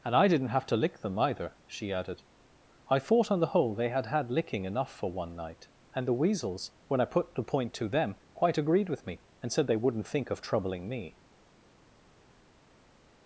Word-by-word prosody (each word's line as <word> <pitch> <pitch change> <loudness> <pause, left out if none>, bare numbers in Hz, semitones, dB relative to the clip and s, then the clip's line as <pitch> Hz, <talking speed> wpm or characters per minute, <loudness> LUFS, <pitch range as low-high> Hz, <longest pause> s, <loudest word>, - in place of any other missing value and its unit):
"And 120 0 0
I 200 - +9
didn't 135 - +3
have 135 0 +2
to 115 - +2
lick 110 - 0
them, 100 -3 -4
either," - - 0
she 100 -2 -6
added. 90 -1 -5 0.7
"I 135 - +6
thought, 225 - +4
on 200 -3 +3
the 165 -2 +1
whole, 110 -3 +4
they 120 +2 0
had 130 +2 -1
had 150 -5 0
licking 125 -10 -1
enough 125 +8 -2
for - - -5
one 85 -2 -7
night, 80 -1 -11 0.3
and 130 -1 -3
the 125 -1 +2
weasels, 160 - 0 0.2
when 135 -2 +1
I 125 - +5
put 175 +7 -1
the 130 - -1
point 125 -1 -2
to 115 - -2
them, 100 -1 +1 0.2
quite 175 -2 +2
agreed 170 +6 +3
with 140 -4 -4
me, 90 -3 -9 0.2
and - - -4
said - - +3
they - - +3
wouldn't 115 -2 0
think 145 -5 -2
of - - -3
troubling 95 -2 -2
me. 120 -11 -8
125 Hz, 205 wpm, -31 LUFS, 100-150 Hz, 0.7 s, I